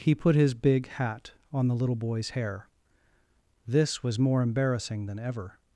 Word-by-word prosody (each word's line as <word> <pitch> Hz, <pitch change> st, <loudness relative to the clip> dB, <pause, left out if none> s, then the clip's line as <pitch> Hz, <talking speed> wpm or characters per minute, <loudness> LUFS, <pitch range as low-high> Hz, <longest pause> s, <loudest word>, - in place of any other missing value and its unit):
He 155 Hz, -2 st, +4 dB
put 170 Hz, +1 st, +4 dB
his 145 Hz, -4 st, +5 dB
big 130 Hz, +2 st, +3 dB
hat 120 Hz, -2 st, -6 dB, 0.2 s
on 130 Hz, -2 st, +1 dB
the 125 Hz, -, +1 dB
little 125 Hz, +1 st, 0 dB
boy's 115 Hz, -1 st, -4 dB
hair. 105 Hz, -5 st, -5 dB, 1.0 s
This 150 Hz, +4 st, +2 dB
was 120 Hz, -3 st, -2 dB
more 130 Hz, 0 st, +3 dB
embarrassing 120 Hz, -3 st, -1 dB
than 100 Hz, +1 st, -9 dB
ever. 110 Hz, -5 st, -8 dB
125 Hz, 165 wpm, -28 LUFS, 110-135 Hz, 1.0 s, his